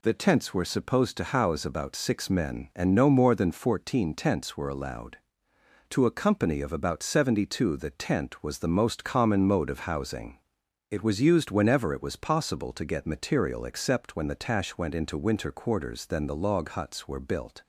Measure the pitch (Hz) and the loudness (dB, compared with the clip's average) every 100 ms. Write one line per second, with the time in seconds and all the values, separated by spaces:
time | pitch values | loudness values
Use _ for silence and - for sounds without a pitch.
0 | 113 110 - 143 - 95 85 104 - 131 | 0 2 4 4 2 -4 -2 -4 0 2
1 | 127 - 90 131 101 76 80 78 69 - | 2 -2 -2 0 2 0 -4 -4 -6 -6
2 | - 123 - 92 71 58 - - 90 98 | -4 -4 0 0 0 -6 -10 0 4 6
3 | 143 131 127 107 92 - 127 95 - 135 | 6 8 6 4 2 0 -2 -2 0 0
4 | 85 73 165 85 - - 69 69 69 58 | 0 0 -2 -2 -4 -6 -6 -4 -6 -8
5 | 58 - _ _ _ _ _ _ _ - | -12 -18 _ _ _ _ _ _ _ 2
6 | 120 - 208 208 90 73 71 80 90 82 | 2 2 0 2 2 0 -4 -2 -2 -2
7 | - 156 135 104 98 - 113 71 76 - | 0 2 4 2 0 0 0 0 -6 -8
8 | - 117 67 - 76 76 85 90 113 - | -2 -2 -2 -6 -8 -4 0 2 2 -2
9 | - 127 113 98 95 98 69 69 - 78 | -2 2 4 4 4 2 0 -4 -4 -4
10 | 67 64 57 - _ _ _ _ _ 104 | -6 -10 -12 -18 _ _ _ _ _ -2
11 | 110 98 147 170 - 101 104 135 85 67 | 0 4 4 4 4 4 4 4 2 -2
12 | 71 - - 156 - 71 64 - 78 73 | -4 -8 -2 -2 -2 -6 -6 -8 -4 -4
13 | 80 76 - 147 78 58 60 - - 123 | -4 -6 -2 0 0 -4 -8 -6 -2 -2
14 | - - 73 71 - 110 - - 85 80 | -2 -6 -4 -4 -2 -2 -2 -6 -4 -4
15 | 78 76 90 110 76 - - 104 65 58 | -4 -2 0 0 -4 -6 -4 -4 -4 -10
16 | - 80 71 73 101 98 73 - 76 - | -6 -4 -2 -2 0 -2 -4 -8 -8 -12
17 | - 69 67 85 55 - | -10 -10 -4 -6 -6 -16